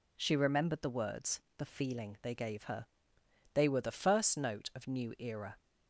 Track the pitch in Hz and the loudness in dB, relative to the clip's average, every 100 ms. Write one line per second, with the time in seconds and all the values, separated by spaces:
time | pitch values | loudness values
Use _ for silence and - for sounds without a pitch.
0 | _ - - 147 139 143 165 156 143 123 | _ -6 0 4 6 4 2 0 -2 -2
1 | 104 113 - - _ - 143 - 135 120 | -2 -2 -6 -6 _ -10 -10 -4 -4 -2
2 | 104 101 120 120 113 104 - 110 - _ | -8 -8 -8 -4 -6 -6 -6 -8 -8 _
3 | _ _ _ _ _ - 147 131 113 - | _ _ _ _ _ 4 4 4 0 0
4 | 185 214 208 156 131 104 - 127 - 131 | 4 4 2 0 -2 -4 -8 -10 -4 -2
5 | 117 - 120 110 98 - _ _ | -4 -6 -6 -6 -8 -12 _ _